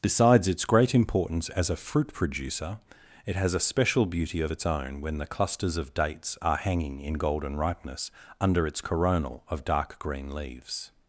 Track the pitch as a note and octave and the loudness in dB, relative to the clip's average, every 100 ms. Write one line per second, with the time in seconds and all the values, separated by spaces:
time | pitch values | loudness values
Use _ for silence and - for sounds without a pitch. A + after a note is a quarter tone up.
0 | G2+ - A#2+ B2 F#2 E2+ - A2+ B2+ B2 | 0 6 8 8 6 -2 4 6 6 4
1 | G#2+ G2 E2+ E2+ - - F2 E2 - D3+ | 4 0 0 -2 -2 -2 0 -2 -2 -2
2 | D3 - E2 C2+ C2 - D#2+ G#2 _ - | -2 -2 -4 -2 -6 -6 -8 -10 _ -20
3 | - - - F#2 F#2+ F#2 - - B2+ C3+ | -20 -12 -6 0 0 2 0 2 2 2
4 | G2 E2+ D#2+ E2+ D#2 D#2+ F2 D2+ C2 C#2+ | 2 0 -2 -2 -2 -2 -2 -2 -4 -8
5 | D#2 D2+ D2 - G2 - F#2 E2+ C#2 - | -6 -6 -6 -2 -2 0 -2 -2 -4 -2
6 | D2+ D#2+ - - E2 D2 G2+ F2 D2+ C#2 | -2 -2 -12 -4 -2 0 0 0 -2 -6
7 | C#2+ D#2 D2+ D2+ C#2+ D2 D#2+ E2+ C2 C2+ | -6 -2 -2 -2 -4 -2 -2 -4 -10 -10
8 | - - - - F#2+ F2 D#2 - - E2 | -12 -14 -20 -2 2 2 0 -4 -4 0
9 | F2 F2 C#2 B1 - D#2 C#2 D2 D2 - | 2 2 -2 -8 -8 -6 -2 -2 -2 -8
10 | D#2 C#2 C#2 D2 C#2 B1 - - - _ | -8 -8 -8 -8 -8 -12 -12 -12 -12 _